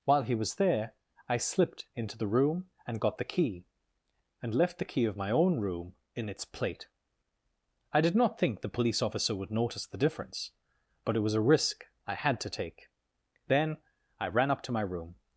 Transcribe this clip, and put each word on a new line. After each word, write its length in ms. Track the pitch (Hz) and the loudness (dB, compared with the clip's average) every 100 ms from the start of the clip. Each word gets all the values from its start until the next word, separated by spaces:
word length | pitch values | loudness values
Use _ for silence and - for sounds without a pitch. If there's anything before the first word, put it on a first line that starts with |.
While 180 | - 143 | 4 2
he 120 | 117 | 4
was 200 | 113 110 | 0 0
there 380 | - 196 120 113 _ _ _ - | 2 4 4 0 _ _ _ -4
I 80 | 120 | -2
slipped 480 | - - 175 - - - | 0 2 2 0 -12 -6
into 220 | 110 110 | -6 -4
the 100 | 107 | 0
room 400 | 120 143 175 185 _ - | 4 4 0 -6 _ -8
and 120 | 113 | 0
got 180 | 110 - | 0 0
the 60 | |
key, 420 | - - 143 90 - _ _ _ _ _ _ _ | -4 0 0 -2 -14 _ _ _ _ _ _ _
and 140 | 117 113 | -2 0
left 220 | 175 - | 0 0
the 80 | - | -4
key 200 | - 113 | 0 0
of 100 | 98 | 0
my 140 | 98 | 0
own 300 | 123 185 147 | 2 2 2
room 360 | 101 87 90 - _ - | 0 -2 -8 -14 _ -10
in 140 | 107 | -8
its 160 | 95 - | -8 -14
plate. 420 | - 110 - - _ _ _ _ _ _ _ _ _ _ | -4 -4 -4 -16 _ _ _ _ _ _ _ _ _ _
I 100 | 151 | 2
did 140 | 165 196 | 4 4
not 240 | 233 - | 2 2
think 220 | 165 107 | -2 -2
the 80 | - | -6
police 320 | - 117 - | 0 0 0
officer 340 | 110 107 - 98 | -2 -2 -2 -2
would 160 | 95 | -2
notice 340 | 107 120 - - | -2 -2 -4 -10
the 120 | 98 | -2
difference, 540 | 147 - - - - _ _ _ _ _ - | 0 0 -10 -10 -12 _ _ _ _ _ -2
but 100 | 110 | 0
it 40 | |
was 140 | 107 | 2
a 80 | 107 | 2
risk 440 | 113 156 - - - _ - | 4 4 2 -6 -16 _ -8
I 80 | 98 | -2
had 240 | 147 120 | -2 -2
to 80 | 104 | -4
take. 400 | - 85 - - _ _ _ _ _ - | -6 -8 -8 -20 _ _ _ _ _ 0
Then 300 | 135 156 156 _ _ _ _ | 2 2 -4 _ _ _ _
I 80 | 95 | -2
ran 220 | 107 135 | 0 2
up 120 | 139 | 0
to 100 | - | -2
my 100 | 113 | -4
room. 340 | 101 90 85 90 _ | -2 -6 -8 -16 _